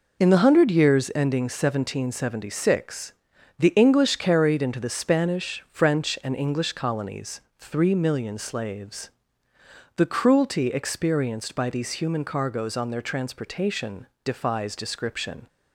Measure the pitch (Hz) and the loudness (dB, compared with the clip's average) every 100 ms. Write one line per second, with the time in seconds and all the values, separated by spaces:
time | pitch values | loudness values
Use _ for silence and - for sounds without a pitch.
0 | _ _ 185 185 240 302 294 165 151 139 | _ _ 6 8 8 8 6 6 6 6
1 | 123 147 139 127 123 - 147 139 131 143 | 2 -2 0 0 -2 -2 0 0 -4 -4
2 | 127 - 123 110 101 - - 117 - - | -4 -4 -6 -6 -8 -2 0 0 -2 -14
3 | - _ _ _ _ - 170 - 247 269 | -16 _ _ _ _ 0 2 6 6 6
4 | 269 - 185 165 156 151 135 123 117 - | 2 0 2 4 4 2 -2 -4 -6 -6
5 | - 165 170 180 - - _ - 156 151 | 0 0 2 -4 -6 -12 _ 0 2 2
6 | 151 - 131 127 143 147 165 - 127 110 | -2 -6 -6 -4 -2 -2 -4 -4 -4 -4
7 | 101 101 98 - _ _ - 151 175 190 | -6 -10 -12 -16 _ _ -8 0 0 2
8 | 160 143 110 107 - 120 110 101 101 - | 0 -2 -4 -8 -8 -6 -6 -8 -12 -14
9 | - _ _ _ _ _ _ - _ - | -16 _ _ _ _ _ _ -20 _ -2
10 | 165 - 247 269 277 - 123 135 - - | 0 2 4 4 4 0 -2 -2 -6 -4
11 | 165 156 127 113 - - 123 123 120 - | 0 0 -2 -4 -8 -4 -4 -4 -6 -6
12 | 160 165 143 147 135 120 110 123 120 117 | -4 -4 -4 -4 -4 -4 -6 -4 -4 -6
13 | - 139 127 - 113 - 196 - 110 98 | -6 -6 -6 -10 -12 -4 -4 -4 -10 -12
14 | - _ - 123 127 113 104 - 113 - | -18 _ -8 -4 -4 -2 -6 -8 -10 -6
15 | 117 - - 85 - _ _ | -6 -6 -10 -12 -18 _ _